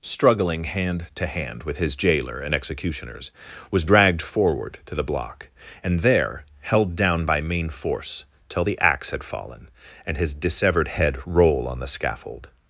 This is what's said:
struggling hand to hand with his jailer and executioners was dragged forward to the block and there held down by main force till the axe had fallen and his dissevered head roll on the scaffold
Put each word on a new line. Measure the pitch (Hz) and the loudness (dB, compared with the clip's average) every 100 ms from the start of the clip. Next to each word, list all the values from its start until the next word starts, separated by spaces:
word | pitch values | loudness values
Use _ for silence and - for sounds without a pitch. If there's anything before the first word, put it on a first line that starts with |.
struggling | - - 131 110 90 80 | -6 4 4 4 0 0
hand | 80 98 92 87 85 | -4 -2 -2 -4 -6
to | - | -6
hand | 82 85 64 57 | -6 -4 -8 -8
with | - 71 | -8 -2
his | 80 | -2
jailer | 71 92 78 62 62 | 2 2 2 -2 -8
and | 71 | -4
executioners | 73 - 67 87 73 58 57 - _ - - - | -4 -4 -6 -4 -6 -10 -14 -14 _ -20 -20 -2
was | 95 | -2
dragged | 80 104 98 82 | 6 6 6 2
forward | - 110 92 69 53 - | -2 2 2 2 -6 -12
to | - | -8
the | 76 | -4
block | 71 69 57 - - _ - - | -2 -4 -6 -14 -20 _ -20 -6
and | 92 87 | 0 2
there | 113 107 58 - - - | 4 4 2 -6 -16 -16
held | - 110 98 | 0 2 2
down | 87 95 85 | 2 2 2
by | 80 76 | 2 0
main | 80 87 80 | 0 -2 -2
force | 76 82 60 - - - _ _ | -4 -4 -4 -4 -10 -10 _ _
till | - | -2
the | 90 - | 0 2
axe | 90 69 - | 2 2 -4
had | - | -8
fallen | - 50 50 58 - _ - - | -8 -10 -10 -14 -18 _ -20 -12
and | - 78 | -6 -2
his | 80 | -2
dissevered | 71 85 - 98 85 73 | 0 0 2 4 4 0
head | - 76 67 87 | 2 0 0 0
roll | 85 85 69 62 | 6 6 4 -2
on | 64 | -4
the | 62 | -4
scaffold | - 65 55 - 58 - _ | -2 -4 -4 -10 -12 -16 _